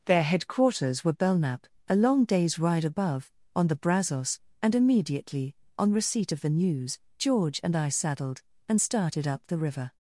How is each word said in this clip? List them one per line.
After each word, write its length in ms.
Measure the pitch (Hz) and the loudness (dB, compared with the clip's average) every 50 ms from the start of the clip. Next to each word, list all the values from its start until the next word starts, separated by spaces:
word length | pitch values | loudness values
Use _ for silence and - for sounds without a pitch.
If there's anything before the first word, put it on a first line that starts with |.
| _ | _
Their 180 | - 180 170 156 | 2 2 4 4
headquarters 800 | 151 180 175 - - - - 262 254 - - 143 131 127 - - | 2 0 0 -2 -4 0 2 2 2 2 0 -2 -2 -2 0 -2
were 80 | 170 151 | -2 0
Belknap, 540 | _ 185 185 190 175 151 131 123 - - _ _ - _ | _ 0 2 2 2 0 0 -2 -6 -10 _ _ -20 _
a 80 | - 190 | 0 2
long 300 | 202 220 254 269 277 240 | 2 4 4 4 2 2
day's 320 | - 202 180 170 165 - | 2 2 2 2 0 0
ride 280 | - 160 170 170 165 160 | 0 0 0 0 0 0
above, 460 | 156 156 208 196 175 139 131 - - _ _ - _ _ | -2 -2 -2 -2 -2 -2 -4 -6 -12 _ _ -20 _ _
on 120 | 175 175 | 0 0
the 80 | 160 160 | 0 0
Brazos; 640 | 147 - 170 180 190 180 - 147 131 131 - - - - - - _ | 0 0 0 0 2 0 -2 -4 -4 -4 -6 -8 -8 -12 -20 -8 _
and 140 | - 220 214 | 0 0 2
immediately, 800 | 247 247 254 262 220 156 - 139 139 - - - 139 135 139 - _ _ - _ | 4 4 4 4 2 2 0 -4 -6 -6 -6 -6 -6 -6 -6 -10 _ _ -16 _
on 160 | - 202 208 208 | -2 0 2 2
receipt 400 | 220 214 - - 233 190 - | 0 -2 -2 -2 -2 -2 -2
of 80 | 165 147 | -4 -2
the 80 | - 151 | -2 0
news, 500 | 151 165 185 190 156 131 127 127 - - _ - _ _ | 0 2 2 0 0 -2 -4 -8 -10 -12 _ -20 _ _
George 420 | - 277 262 226 175 151 143 - | -2 0 2 2 0 0 -2 -4
and 140 | - 175 165 | -2 -2 0
I 140 | 160 151 147 | 0 0 -2
saddled, 520 | - - - 156 143 - 143 131 131 - _ _ _ - _ | -2 -2 -2 -4 -4 -4 -4 -6 -6 -8 _ _ _ -20 _
and 140 | - 226 | 0 0
started 480 | 208 - - - 226 185 156 - 156 143 | 0 0 0 -2 0 0 0 -2 -2 -2
up 220 | 147 135 135 _ | -2 -4 -4 _
the 100 | - 175 | -6 -4
river. 360 | 160 160 151 135 135 127 127 _ _ _ _ _ | -2 -2 -4 -4 -6 -10 -10 _ _ _ _ _